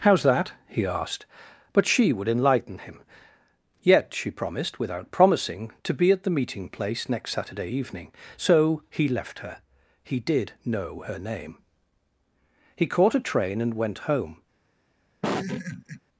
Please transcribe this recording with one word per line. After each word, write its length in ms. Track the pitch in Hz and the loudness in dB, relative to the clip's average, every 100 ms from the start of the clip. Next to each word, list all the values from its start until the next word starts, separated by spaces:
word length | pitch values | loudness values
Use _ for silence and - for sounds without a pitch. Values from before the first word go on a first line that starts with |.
"How's 220 | 208 196 | 6 6
that?" 300 | 143 127 - - _ | 6 2 0 -10 _
he 180 | - | -2
asked. 400 | 92 87 82 - - - - - _ | -2 -2 -4 -8 -12 -20 -20 -20 _
But 140 | - 190 | 2 4
she 260 | - 214 | 4 4
would 160 | 107 104 | 4 0
enlighten 520 | 117 135 135 - 90 | 2 4 2 0 -14
him. 220 | - - _ - - _ _ _ _ _ | -14 -18 _ -20 -20 _ _ _ _ _
Yet 320 | 175 180 - | 4 4 4
she 160 | - 107 | -8 -8
promised, 500 | - 90 95 170 - | -6 -6 -4 -8 -6
without 320 | 104 90 92 | -6 -6 -10
promising, 600 | - 190 170 - 87 110 _ | 4 4 4 -4 -8 -10 _
to 100 | - | -6
be 160 | 139 180 | 0 2
at 140 | 190 | 2
the 60 | 190 | 0
meeting 380 | 160 123 - 87 | -2 -2 -6 -10
place 400 | - 104 113 - | -6 -4 -4 -4
next 240 | 117 - | -6 -4
Saturday 400 | - - - 90 | -6 -6 -8 -6
evening. 460 | 131 120 90 87 - - - | -6 -6 -10 -14 -20 -20 -4
So 460 | - 160 160 156 _ | 4 6 6 0 _
he 180 | - 143 | -2 0
left 320 | 117 - - | 0 -6 -14
her. 220 | 101 - _ _ _ _ | -14 -14 _ _ _ _
He 160 | - 127 | -8 -6
did 340 | 113 147 95 - | 0 0 -2 -8
know 380 | 123 110 82 78 | -4 -4 -4 -10
her 160 | - 90 | -10 -8
name. 420 | 101 101 76 - _ _ _ _ _ _ _ _ _ _ _ - | -8 -8 -10 -16 _ _ _ _ _ _ _ _ _ _ _ -4
He 100 | 160 | -2
caught 300 | - 196 262 | 4 4 4
a 40 | |
train 420 | - 127 95 101 | 0 0 0 0
and 120 | 117 | -2
went 260 | 113 110 95 | -2 -4 -4
home. 420 | - 143 82 80 _ _ _ _ _ _ _ _ - - 190 - - - - - _ | -2 -2 -2 -12 _ _ _ _ _ _ _ _ -4 -4 -4 -8 -10 -14 -16 -20 _